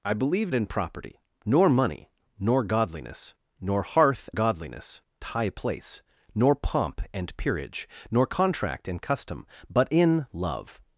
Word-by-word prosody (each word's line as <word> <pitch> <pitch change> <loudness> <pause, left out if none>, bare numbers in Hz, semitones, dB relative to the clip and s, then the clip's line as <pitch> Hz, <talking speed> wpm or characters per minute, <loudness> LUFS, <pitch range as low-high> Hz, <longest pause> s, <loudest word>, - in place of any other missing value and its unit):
I 105 - 0
believe 180 - 0
in 115 -5 +1
property, 90 - -6 0.2
nor 155 - +6
money, 130 -4 +2 0.3
nor 125 +6 +3
godliness, 100 -6 -2 0.3
nor 100 +1 0
hearth 140 -1 +4
godliness 110 -8 -2 0.2
high - - -2
place, - - -5 0.3
nor 130 +7 +5
pomp - - -2
and 90 -2 -7
peerage, - - -4 0.2
nor 125 +3 +3
contract 185 - 0
and 90 -2 -5
custom, - - -4 0.2
but 125 +2 +3
in 165 -2 +5
Love. 85 -1 -6
120 Hz, 130 wpm, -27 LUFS, 100-145 Hz, 0.3 s, nor